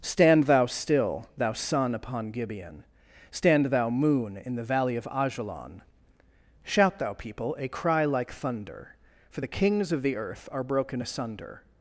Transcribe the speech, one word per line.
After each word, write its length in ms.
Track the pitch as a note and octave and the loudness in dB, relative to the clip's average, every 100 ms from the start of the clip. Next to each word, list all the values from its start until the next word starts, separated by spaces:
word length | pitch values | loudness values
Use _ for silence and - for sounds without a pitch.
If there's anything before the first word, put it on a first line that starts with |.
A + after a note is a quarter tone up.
'Stand 420 | - - D#3+ D#3+ | -6 6 8 8
thou 200 | C#3 C3+ | 8 6
still, 640 | B2 - - D3 G#2 D2 - - | 4 -2 0 2 2 -4 -10 -2
thou 160 | A#2 | -2
sun 400 | A2 - D3 B2+ | -2 -2 0 0
upon 380 | A2+ - B2 A2 | -2 -6 -6 -6
Gibeon, 540 | A#2 A2 G#2 E2+ D2+ - _ _ - - | -6 -6 -8 -12 -16 -20 _ _ -20 -16
Stand 380 | - F3+ D3+ C#3 | 2 4 6 4
thou, 220 | B2+ A#2 | 2 2
moon, 460 | B2 D3+ C#3 A2 | 2 2 2 0
in 200 | G2 B2 | -8 -6
the 80 | A#2+ | -6
valley 320 | A2+ C3 B2+ | -2 0 0
of 120 | A#2 A2 | -2 -4
Ajalon! 760 | C3+ C#3 B2 G#2 D#2+ B1+ F2 - _ _ _ _ _ _ _ | -2 -2 -2 -8 -8 -12 -16 -20 _ _ _ _ _ _ _
Shout 340 | - - F#3+ - | -2 4 4 2
thou, 160 | A#2 | -6
people, 420 | G#2 A2 - A#2+ D#3 | -6 -12 -6 -6 -4
a 80 | C3 | -8
cry 360 | - E3+ D#3+ | -2 0 2
like 280 | D3+ C3 B2 | 2 0 -4
thunder, 640 | - C3+ A#2 G2+ G#2 - - - _ _ | -6 -6 -6 -8 -14 -18 -20 -20 _ _
For 120 | - | -8
the 80 | C#3 | -6
kings 440 | - G3 G#3 F3+ | 0 2 2 0
of 100 | D#3 | 0
the 140 | C3+ | 0
earth 320 | A2+ G#2 G2 - | -2 -6 -10 -8
are 100 | C#3 | -8
broken 380 | C3 C3+ C3 B2+ | -2 -2 0 -6
asunder. 640 | A#2 - A#2 G#2 - - _ _ | -6 -6 -8 -8 -12 -16 _ _